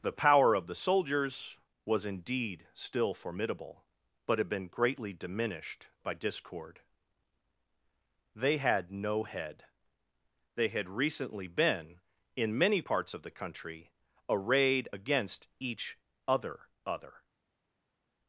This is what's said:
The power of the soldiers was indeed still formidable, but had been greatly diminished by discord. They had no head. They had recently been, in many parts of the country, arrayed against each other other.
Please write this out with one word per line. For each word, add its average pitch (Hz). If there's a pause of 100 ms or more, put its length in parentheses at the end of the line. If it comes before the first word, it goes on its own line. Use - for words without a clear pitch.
The 101
power 143
of 90
the 98
soldiers 143 (280)
was 104
indeed 101
still 113
formidable, 90 (400)
but 113
had 98
been 95
greatly 120
diminished 92 (120)
by 90
discord. 85 (1500)
They 135
had 107
no 104
head. 80 (920)
They 117
had 101
recently 107
been, 87 (360)
in 113
many 185
parts 95
of 80
the 85
country, 82 (400)
arrayed 131
against 104 (140)
each 120 (300)
other 110 (180)
other. 80 (1080)